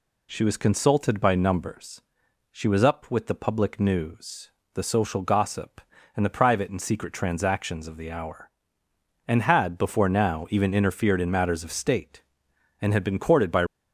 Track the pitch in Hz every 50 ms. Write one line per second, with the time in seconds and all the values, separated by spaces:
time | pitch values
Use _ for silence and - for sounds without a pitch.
0 | _ _ _ _ _ _ - - 113 107 101 - - 110 98 - - 143 139 147
1 | - - 110 95 - 98 92 92 92 95 92 85 82 - - - - - - -
2 | _ _ _ _ _ _ _ _ _ _ _ - - 110 101 98 113 131 - -
3 | - - 123 110 - - - - - - 110 110 104 101 - - 101 98 95 87
4 | 78 80 - _ - - - - - _ _ _ _ _ _ 117 113 - - 113
5 | 107 - - 101 92 - 107 104 104 - - 92 85 - _ - _ _ _ -
6 | - _ _ 113 101 95 - - 127 123 120 98 98 - 98 92 - - 113 -
7 | 87 85 - - 101 90 85 82 98 95 95 95 - - 87 80 78 80 80 80
8 | 80 80 82 85 80 80 78 - - _ _ _ _ _ _ _ _ _ _ _
9 | _ _ _ _ _ - 120 120 107 - 175 156 104 87 87 - 98 - - 113
10 | 101 92 92 104 107 92 80 80 85 - 107 101 98 98 95 104 101 98 - -
11 | 117 104 95 87 90 87 92 92 90 87 85 80 82 80 - - - - 131 98
12 | - _ - - _ _ _ _ _ _ _ _ _ _ _ _ - 104 104 107
13 | 92 107 98 92 - - 165 147 107 87 - 90 87 - _ _ _ _